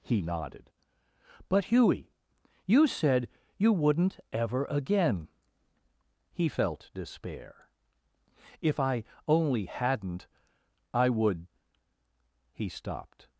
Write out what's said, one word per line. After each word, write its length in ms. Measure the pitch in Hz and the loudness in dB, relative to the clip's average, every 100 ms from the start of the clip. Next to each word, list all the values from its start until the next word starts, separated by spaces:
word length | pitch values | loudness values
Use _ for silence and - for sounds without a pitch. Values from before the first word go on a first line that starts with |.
He 200 | - 113 | -2 -2
nodded. 500 | 85 85 73 - - _ _ _ _ _ _ - - | -2 -6 -6 -12 -20 _ _ _ _ _ _ -20 -2
"But 180 | 196 | -2
Hughie, 480 | - 240 226 107 - _ _ _ _ _ | 2 4 4 2 -6 _ _ _ _ _
you 220 | - 240 311 | 2 4 4
said 420 | - 147 127 123 _ _ _ | 2 2 2 -2 _ _ _
you 160 | 220 | 2
wouldn't 460 | 196 147 147 185 - _ | 4 2 4 0 -2 _
ever 340 | 117 113 123 | -4 -2 -2
again...." 640 | 139 147 135 202 165 92 80 _ _ _ _ _ _ _ _ _ _ | -2 -4 0 0 2 0 -6 _ _ _ _ _ _ _ _ _ _
He 160 | - 165 | -4 -2
felt 420 | - 98 78 - | 0 -2 -2 -10
despair. 760 | 92 85 - 90 73 57 - _ _ _ _ _ _ _ _ - - | -10 -10 -10 -10 -10 -12 -20 _ _ _ _ _ _ _ _ -20 -4
"If 180 | 156 143 | -4 0
I 260 | 135 123 - - - | -2 -2 -6 -12 0
only 380 | 160 160 123 92 | 2 2 0 -4
hadn't... 600 | - 127 131 95 90 - _ _ _ _ _ _ | -4 -2 -2 -4 -8 -10 _ _ _ _ _ _
I 160 | 117 127 | 0 0
would...." 380 | 117 107 87 85 _ _ _ _ _ _ _ _ _ _ | 2 0 0 -10 _ _ _ _ _ _ _ _ _ _
He 160 | - 101 | -8 -8
stopped. 580 | - - 73 - _ - | -8 -10 -10 -12 _ -20